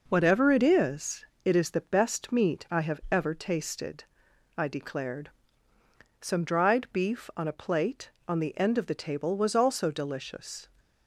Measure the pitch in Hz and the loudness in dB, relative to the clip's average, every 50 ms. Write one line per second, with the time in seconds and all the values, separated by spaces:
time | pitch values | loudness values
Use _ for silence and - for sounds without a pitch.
0 | _ - 196 180 170 165 190 220 269 285 277 247 240 294 359 339 185 127 139 151 | _ 0 2 4 6 6 6 6 6 6 6 6 6 6 6 6 4 2 -2 -6
1 | - - - - - _ _ _ _ 190 185 175 165 - - 165 - _ - 190 | -10 -10 -12 -12 -16 _ _ _ _ 2 2 2 2 2 -2 -4 -2 _ 2 2
2 | 220 233 - - - - 240 247 220 175 131 - - _ 175 170 156 165 151 - | 2 2 -2 -10 -6 -2 0 2 2 2 0 -2 -8 _ -4 -2 -2 -2 -4 -6
3 | - - - 185 156 156 160 160 - - 175 160 - - - - - - - 147 | -2 0 0 0 0 -2 -6 -6 -4 -4 -4 -2 -4 -6 -10 -8 -10 -10 -10 -12
4 | - _ _ _ _ _ _ _ _ _ _ - 160 143 139 139 - - - 147 | -20 _ _ _ _ _ _ _ _ _ _ -6 -4 -4 -4 -8 -10 -6 -8 -6
5 | 135 127 123 143 147 - _ _ _ _ _ _ _ _ _ _ _ _ _ _ | -6 -4 -8 -8 -12 -14 _ _ _ _ _ _ _ _ _ _ _ _ _ _
6 | - _ _ _ - - 196 175 170 - 170 170 180 196 226 254 - _ - 190 | -20 _ _ _ -6 -2 -2 -2 0 0 0 2 4 4 4 2 0 _ -2 -2
7 | 185 202 233 - - - - - 160 156 - - - - 180 156 165 226 269 _ | 0 0 -4 -6 -10 -12 -8 -6 -6 -6 -6 -8 -6 -2 0 0 0 -2 -4 _
8 | - - _ _ _ - 175 165 160 147 - - 185 214 233 240 180 - 151 - | -18 -20 _ _ _ -4 -2 -2 -2 -4 -2 0 0 0 0 0 -2 -4 -6 -6
9 | - 165 143 143 - 165 196 196 208 214 - 233 247 262 254 - - 160 147 - | -4 -6 -6 -4 -2 -4 -2 0 -2 2 2 2 2 2 0 0 -2 -2 -2 -4
10 | 143 143 139 135 - - - - - - - - - _ _ _ _ _ _ _ | -6 -6 -6 -8 -10 -12 -16 -16 -14 -14 -14 -16 -16 _ _ _ _ _ _ _
11 | _ | _